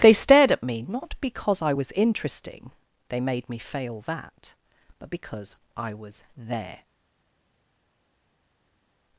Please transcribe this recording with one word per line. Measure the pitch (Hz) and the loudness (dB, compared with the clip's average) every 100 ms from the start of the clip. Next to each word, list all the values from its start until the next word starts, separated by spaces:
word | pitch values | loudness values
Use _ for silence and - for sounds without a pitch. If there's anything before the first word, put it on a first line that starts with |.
They | 226 | 10
stared | 220 - 277 277 | 8 8 8 8
at | - | 2
me, | 127 117 127 | -2 -6 -6
not | 233 339 - | -8 -8 -8
because | 262 - - 196 | -8 -4 -2 0
I | 156 | 0
was | 139 135 | 0 -2
interesting, | - 226 214 - - - - - _ _ _ _ | 0 0 0 -2 -4 -6 -16 -20 _ _ _ _
they | 123 | -4
made | 127 123 - | -2 -4 -6
me | 117 | -12
fail | - 143 123 110 113 | -8 -8 -6 -8 -8
that, | 165 - _ - _ _ _ _ _ | -10 -12 _ -12 _ _ _ _ _
but | - | -12
because | - - 107 101 - _ - | -12 -10 -10 -10 -14 _ -10
I | 117 | -8
was | 107 107 - _ - | -10 -12 -16 _ -18
there. | 113 117 92 - _ _ _ _ _ _ _ _ _ _ _ _ _ _ _ _ _ _ _ _ _ _ _ | -8 -6 -6 -14 _ _ _ _ _ _ _ _ _ _ _ _ _ _ _ _ _ _ _ _ _ _ _